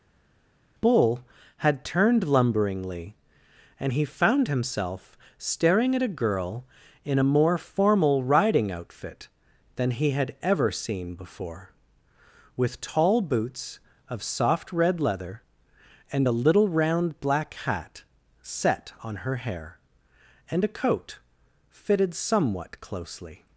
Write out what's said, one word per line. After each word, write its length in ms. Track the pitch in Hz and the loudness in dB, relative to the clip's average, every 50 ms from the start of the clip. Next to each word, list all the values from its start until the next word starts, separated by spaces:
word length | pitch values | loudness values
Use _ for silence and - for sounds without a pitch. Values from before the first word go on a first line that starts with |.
| _ _ _ _ _ _ _ _ _ _ _ _ _ _ _ _ | _ _ _ _ _ _ _ _ _ _ _ _ _ _ _ _
Bull 380 | - 226 254 196 127 113 120 123 - _ - - - - _ | 2 4 6 6 6 4 2 -2 -8 _ -20 -20 -20 -20 _
had 280 | _ - 151 143 131 - | _ 0 0 0 0 -6
turned 420 | - - 175 196 226 240 226 - | -2 2 4 4 4 4 4 4
lumberingly, 880 | 151 139 131 123 120 104 107 104 101 95 95 92 92 87 87 85 98 - _ _ _ _ _ _ _ _ - - _ _ _ | 4 4 4 4 4 4 2 0 0 -2 -4 -6 -6 -6 -8 -8 -10 -14 _ _ _ _ _ _ _ _ -20 -20 _ _ _
and 140 | 139 139 123 | -4 -2 0
he 120 | 143 151 | 0 -2
found 420 | 139 - - 170 190 254 285 254 | -4 -2 0 2 2 4 2 2
himself 720 | 165 143 127 120 - - 110 95 90 92 95 - _ _ _ - - _ | 2 0 -2 -2 -2 -4 -4 -4 -4 -6 -10 -12 _ _ _ -20 -20 _
staring 580 | _ - - - - 165 165 180 214 247 254 262 | _ -10 -10 -4 2 2 4 4 4 2 2 0
at 60 | 254 | 0
a 160 | 254 226 175 | -2 -2 -2
girl 480 | - 120 107 98 95 90 90 101 120 123 _ _ - - - _ _ _ | -2 0 0 0 0 -2 -4 -6 -8 -12 _ _ -20 -20 -20 _ _ _
in 160 | 147 135 135 | 0 0 2
a 120 | 135 135 | 2 4
more 280 | 143 147 156 165 175 165 | 4 4 4 4 2 -2
formal 680 | - - _ - 196 208 214 196 170 147 143 135 127 | -4 -6 _ 2 4 4 4 4 4 4 2 2 2
riding 480 | 127 143 156 190 220 180 135 110 98 | 2 2 4 4 4 2 2 0 0
outfit 560 | 90 85 87 _ - - - 85 - _ - - _ _ _ _ _ _ _ _ _ | -4 -6 -10 _ -16 -12 -12 -12 -12 _ -20 -20 _ _ _ _ _ _ _ _ _
than 160 | - 123 127 | -2 -2 -2
he 180 | 120 113 151 147 | 0 0 -2 0
had 240 | 131 143 135 131 - _ | 0 0 -2 -4 -6 _
ever 300 | - 170 202 160 131 107 | 0 0 2 2 2 0
seen 420 | - - - - 107 92 90 87 90 | -2 -4 -6 -6 -6 -6 -6 -8 -10
before, 560 | 87 92 - - - 95 85 82 92 95 - _ _ _ _ _ _ _ _ _ _ _ _ _ - _ _ _ | -12 -14 -16 -10 -10 -10 -10 -8 -12 -16 -20 _ _ _ _ _ _ _ _ _ _ _ _ _ -20 _ _ _
with 240 | - 127 120 - - | -2 -2 -2 -2 -6
tall 400 | - - - 156 160 180 214 247 | -14 -4 0 2 2 4 2 2
boots 580 | 196 143 131 113 107 131 - - - - - - _ _ _ _ _ _ | 0 0 0 -2 -2 -4 -8 -12 -14 -14 -16 -18 _ _ _ _ _ _
of 140 | 123 101 - | -10 -8 -8
soft 500 | - - - 131 120 156 165 - - 180 | -10 -4 0 0 0 0 0 -4 -6 -2
red 260 | 165 165 175 190 170 | 0 2 2 2 0
leather, 440 | 151 117 98 87 90 87 101 110 _ _ _ _ _ _ _ _ _ - - _ _ _ - | 0 -2 -2 -2 -6 -10 -10 -14 _ _ _ _ _ _ _ _ _ -20 -20 _ _ _ -2
and 160 | 139 135 | 0 2
a 60 | 127 | 2
little 360 | 117 117 123 151 165 202 214 196 | 2 2 2 4 4 4 2 2
round 500 | 165 160 156 160 165 170 175 170 147 _ | 2 0 0 2 0 0 -2 -4 -4 _
black 340 | - 139 139 151 156 - - | -2 -2 0 -2 -2 -6 -14
hat 480 | - - 151 107 87 76 - _ - - _ _ _ _ _ _ _ | -8 -4 -4 -4 -4 -6 -12 _ -20 -20 _ _ _ _ _ _ _
set 520 | _ - - - - 170 113 - _ - - - | _ -14 -10 -2 0 0 0 0 _ -20 -20 -12
on 140 | - 113 107 | -10 -8 -8
her 200 | 92 87 127 135 | -6 -6 -6 -6
hair, 420 | 123 120 120 92 82 78 80 - _ _ _ _ _ _ _ _ _ _ _ _ _ _ - | -4 -4 -6 -6 -6 -10 -14 -18 _ _ _ _ _ _ _ _ _ _ _ _ _ _ -4
and 140 | - 175 208 | -2 -2 -2
a 40 | 208 | -2
coat 500 | - - - 254 143 92 - - - - _ _ _ _ _ _ _ _ _ _ | -4 -2 0 0 0 0 -4 -14 -20 -20 _ _ _ _ _ _ _ _ _ _
fitted 460 | _ - _ - 208 190 196 180 160 | _ -16 _ 0 2 2 2 -2 -2
somewhat 680 | - - - 226 208 160 117 98 90 82 - - _ | -8 -4 -2 0 2 2 0 0 -4 -8 -10 -16 _
closely. 640 | - - 104 90 87 - - - 90 80 80 - _ _ _ | -12 -8 -8 -8 -8 -10 -14 -14 -14 -16 -16 -18 _ _ _